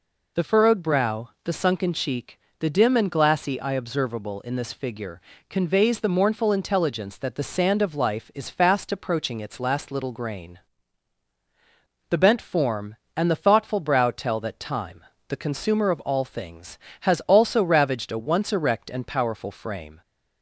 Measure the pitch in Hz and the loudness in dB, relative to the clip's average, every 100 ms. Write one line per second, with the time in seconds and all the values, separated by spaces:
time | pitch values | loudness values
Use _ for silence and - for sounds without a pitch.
0 | _ _ _ - 165 220 226 220 160 143 | _ _ _ -6 2 4 4 2 2 0
1 | 117 110 123 _ - 165 - 190 180 160 | 0 -2 -8 _ -8 -2 0 0 -2 -2
2 | - 123 - - _ _ 160 156 233 254 | -4 -4 -6 -20 _ _ -2 4 4 4
3 | 202 160 151 156 - 131 139 135 117 131 | 2 4 4 4 0 -4 -2 -4 -2 -2
4 | 127 113 104 101 123 123 120 - 131 107 | -2 -2 -6 -8 -6 -4 -6 -6 -8 -6
5 | 98 85 - - _ 190 175 190 226 226 | -10 -10 -20 -20 _ -2 0 4 2 2
6 | 208 180 202 214 214 202 175 196 160 120 | 0 2 2 2 0 0 0 0 0 -2
7 | 101 - 131 - 139 - 180 202 196 147 | -10 -8 -8 -6 -6 0 2 2 0 0
8 | 120 107 - - - - 180 202 - 196 | -2 -2 -10 -14 -14 2 4 4 -2 -8
9 | - 165 - 113 107 - 127 139 - 139 | -2 -4 -2 -8 -8 -6 -2 -2 -4 -6
10 | 131 120 117 98 85 87 _ _ _ _ | -6 -6 -6 -8 -12 -20 _ _ _ _
11 | _ _ _ _ _ _ _ _ _ _ | _ _ _ _ _ _ _ _ _ _
12 | _ 165 185 233 - 175 131 107 104 110 | _ 2 4 4 -2 0 0 -2 -6 -14
13 | _ - 170 160 202 214 - 202 151 135 | _ -2 0 2 4 4 2 -4 2 2
14 | 123 - 123 110 107 - - 131 90 92 | 2 0 -4 -2 -4 -10 -6 -6 -6 -14
15 | _ _ _ 139 151 143 - 214 208 151 | _ _ _ -8 -6 -4 -2 0 0 -2
16 | - 135 131 - 87 82 87 - - - | -2 -2 -2 -8 -10 -14 -20 -20 -20 -4
17 | - 170 - 202 226 240 175 160 139 127 | 0 0 6 6 6 0 4 4 4 0
18 | - 113 123 180 208 196 147 113 - 127 | -4 -6 0 -2 0 0 0 -2 -4 -8
19 | 120 139 120 107 104 - 113 98 78 78 | -4 -2 -2 -2 -10 -8 -8 -8 -10 -18
20 | _ _ _ _ | _ _ _ _